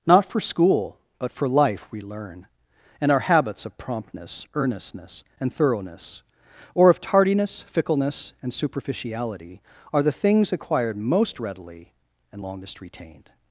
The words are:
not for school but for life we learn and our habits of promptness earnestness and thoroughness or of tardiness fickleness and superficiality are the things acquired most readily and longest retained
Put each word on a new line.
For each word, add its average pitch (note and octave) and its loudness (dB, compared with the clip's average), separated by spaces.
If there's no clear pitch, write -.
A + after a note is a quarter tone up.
not F#3 8
for - -4
school D#3+ 0
but B2 -6
for - -4
life B2+ 2
we G#2+ -10
learn G2 -12
and D3 2
our C3+ 4
habits C#3+ 2
of - -12
promptness - -10
earnestness G#2 -6
and C3 -4
thoroughness G2+ -4
or F3+ 8
of E3+ 4
tardiness G3 2
fickleness C#3+ -2
and B2 -6
superficiality A2 -8
are C#3+ 2
the D3 4
things G#3 2
acquired A#2+ -2
most C#3+ 0
readily F2 -10
and G2+ -10
longest F#2+ -10
retained E2 -18